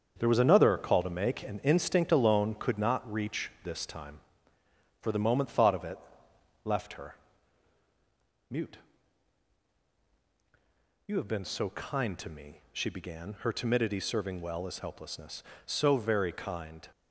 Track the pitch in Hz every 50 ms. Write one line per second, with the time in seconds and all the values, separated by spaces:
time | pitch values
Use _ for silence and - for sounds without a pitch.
0 | _ _ _ - 117 117 120 113 123 135 180 208 147 113 92 85 - - 107 90
1 | 87 90 87 87 98 117 127 - - 143 98 98 - 135 160 175 - - - 175
2 | 170 - 165 139 120 110 107 104 104 110 110 - - - 110 101 104 113 127 123
3 | - 117 104 107 104 101 - - - - - - - 90 82 - - - - 82
4 | 76 73 73 71 _ _ _ _ _ _ _ _ _ _ _ _ _ _ _ _
5 | - 113 104 104 104 113 120 139 139 135 - - 117 104 95 87 90 82 90 -
6 | - - - - - _ _ _ _ _ _ _ _ 107 107 98 - - - -
7 | 71 71 - _ _ _ _ _ _ _ _ _ _ _ _ _ _ _ _ _
8 | _ _ _ _ _ _ _ _ _ _ 117 156 151 - - - - _ _ _
9 | _ _ _ _ _ _ _ _ _ _ _ _ _ _ _ _ _ _ _ _
10 | _ _ _ _ _ _ _ _ _ _ _ _ _ _ _ _ _ _ _ _
11 | _ - 208 185 113 101 113 101 92 - - - 110 95 - - - - - 135
12 | 127 107 90 - - 90 80 73 71 73 73 - _ _ _ - - 110 87 92
13 | 87 90 82 80 85 95 107 - - 120 107 - - 117 120 120 120 104 101 98
14 | - - - 110 90 95 92 90 85 85 82 85 92 90 - - - 85 - -
15 | 78 - - - 78 73 - - - - - - - - - - - 147 143 127
16 | 104 113 110 104 95 87 78 - - 104 92 85 80 78 80 80 - - _ _
17 | _ _